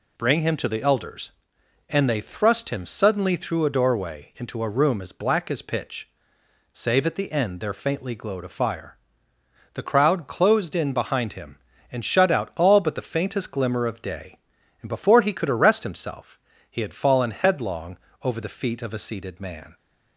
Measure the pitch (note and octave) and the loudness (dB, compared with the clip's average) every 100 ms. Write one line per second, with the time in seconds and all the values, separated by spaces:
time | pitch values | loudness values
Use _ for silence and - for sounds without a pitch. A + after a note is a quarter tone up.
0 | _ _ A#2 D#3+ D#3 - A2 A2 C#3 C3 | _ _ 2 2 2 0 -2 0 2 0
1 | D2+ - - _ _ _ _ _ _ D3 | -2 -12 -14 _ _ _ _ _ _ 0
2 | C3+ A2 - - G#3+ A3 - G#2 F2 - | 2 0 -4 2 2 2 -2 -6 -4 2
3 | G3+ G#3 F#3+ F3 - E3 D3+ C3 B2+ A#2 | 2 4 0 -2 -2 0 0 2 2 2
4 | F2 D2+ - - A#2 A#2 A2+ A2 C#3+ A2 | -2 -8 -14 -12 -8 -4 -4 2 2 0
5 | F2+ - A2 D#3+ - C#3+ - G#2 - - | -6 -6 -2 -2 -2 -8 -4 -6 -6 -14
6 | - _ _ _ _ _ _ - - B2 | -16 _ _ _ _ _ _ -6 0 0
7 | D#3 F3+ G3 D3+ A2 F2+ G#2 - C#3 C#3 | 0 -4 -4 -2 -2 -4 -8 -4 -4 -4
8 | B2+ A2+ G#2+ F#2 F2 - A#2 F2+ - _ | -6 -8 -6 -8 -10 -2 -2 -2 -10 _
9 | _ _ _ _ _ _ _ - - C3+ | _ _ _ _ _ _ _ -12 0 4
10 | D3 F3+ D3 - G3 A3 F3 F3 C#3+ B2+ | 4 2 -4 2 4 4 2 -2 0 -2
11 | - C3 A2 - D2+ C#2+ _ _ _ B2 | 0 -2 -2 -8 -14 -18 _ _ _ -6
12 | - F#3 F#3 B2+ A2 - F3+ G#3 D#3+ - | 0 4 4 2 0 2 4 6 4 -4
13 | - D#3+ F#3+ G3 - C#3 B2+ B2 A#2+ A2+ | -6 -4 -2 -4 -4 -2 0 0 -2 -4
14 | - D#2+ - - _ _ _ _ G#2 A2 | -8 -8 -12 -20 _ _ _ _ -8 -2
15 | - A#3 G3 - D3 A#2 F3 A3 - - | 6 6 6 -2 -2 4 4 4 -4 -6
16 | - - - _ _ _ _ - G#2+ - | -8 -10 -18 _ _ _ _ -6 -6 0
17 | C#3 C3 A#2+ G#2+ F#3+ E3 G#2+ E2 E2 F2+ | 2 4 2 2 0 2 -4 -4 -8 -14
18 | _ _ C3 A2+ G2 - B2+ A#2 A#2 G#2 | _ _ -4 -4 -8 -6 -6 -4 -6 -6
19 | - G2+ F#2+ F2+ G2 D#2+ - - _ _ | -6 -6 -8 -8 -10 -10 -14 -20 _ _
20 | _ | _